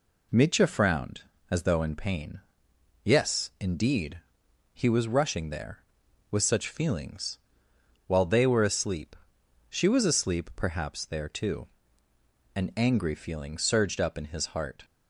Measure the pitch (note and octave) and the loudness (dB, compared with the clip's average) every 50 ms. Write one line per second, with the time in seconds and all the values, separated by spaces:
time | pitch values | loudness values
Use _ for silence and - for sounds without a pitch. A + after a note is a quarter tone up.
0 | _ _ _ _ _ _ G#2+ A2+ C#3 E3 - - G3+ - - - G#2+ F#2+ E2+ C#2+ | _ _ _ _ _ _ 4 4 4 4 6 4 2 2 4 2 2 2 2 0
1 | B1 - - - - _ _ _ _ _ - F2 - F#2 E2+ D#2+ D#2+ D#2 D2+ - | -2 -6 -12 -16 -20 _ _ _ _ _ -2 0 2 2 2 2 2 -2 -4 -4
2 | - G2+ F#2+ D#2+ D2+ - - G2 _ _ _ _ _ _ _ _ _ _ _ _ | -4 -4 -4 -4 -6 -10 -14 -16 _ _ _ _ _ _ _ _ _ _ _ _
3 | _ G2+ B2 D3+ - - - - - - _ _ G2+ F#2 F2 D2+ G#2+ C3 D3 A2 | _ 4 4 4 4 0 -4 -6 -6 -8 _ _ -4 -4 -2 0 0 0 0 0
4 | D#2 C#2+ D2+ E2 _ _ _ _ _ _ _ _ _ _ _ - - B2 A2+ A#2+ | -2 -6 -10 -14 _ _ _ _ _ _ _ _ _ _ _ 0 0 2 2 2
5 | A#2 A2+ A2+ C3+ D3+ - - F2 D#2+ D2+ D2+ - A1 - - - _ _ _ _ | 0 2 0 0 0 0 -4 -6 -6 -6 -8 -8 -10 -12 -14 -18 _ _ _ _
6 | _ _ _ _ _ _ - G#2 - - A#2 G2+ - - - - D#3 E3 A2 D2+ | _ _ _ _ _ _ 0 0 2 2 2 0 0 -6 -6 -2 -2 -2 -2 -2
7 | C#2 - F2 F#2 - - - _ _ _ _ _ _ _ _ _ _ _ _ _ | -4 -10 -12 -10 -10 -10 -10 _ _ _ _ _ _ _ _ _ _ _ _ _
8 | _ - F#2 F#2 F#2 E2 A2 A#2 B2+ C3 B2 A2+ G#2+ G2+ - - - G#2+ F#2+ D#2 | _ 2 2 2 4 4 4 4 4 4 4 4 4 2 2 -2 -2 -2 -4 -4
9 | C#2+ _ - - - _ _ _ _ _ _ _ _ _ - - - F#3+ A#3+ C#4 | -6 _ -18 -20 -20 _ _ _ _ _ _ _ _ _ -4 0 2 4 4 4
10 | A3+ F3 C#3 - - G2 F2+ E2+ E2+ - - - - F#2 D#2 F2+ D#2 D2 - - | 2 2 0 0 0 0 -2 -2 -2 -6 -6 -4 -4 -2 -2 -2 -4 -4 -6 -10
11 | - _ D#2+ D#2 D2+ D#2 - - G#2+ G#2 D#2+ - A#1+ - _ _ _ _ _ _ | -10 _ -6 -6 -6 -6 -6 -4 -4 -4 -4 -4 -8 -16 _ _ _ _ _ _
12 | _ _ _ _ _ _ _ _ _ _ _ G2 F#2 - - A2 A#2 B2 B2+ G#2+ | _ _ _ _ _ _ _ _ _ _ _ -4 -4 -4 -2 0 2 2 2 2
13 | F2+ D#2+ D2+ - - - D#2+ D2+ C#2+ D2 D#2 - - - - A2 G#2 F2 - - | 0 -2 -4 -4 -6 -8 -8 -6 -8 -8 -8 -4 -2 2 2 2 2 2 0 -2
14 | F2+ E2 _ D#2+ D#2 D2+ D#2+ D#2 - - - E2 D#2 C2 - - - _ _ _ | -2 -2 _ -6 -10 -8 -6 -8 -8 -6 -4 -6 -6 -6 -10 -16 -20 _ _ _
15 | _ | _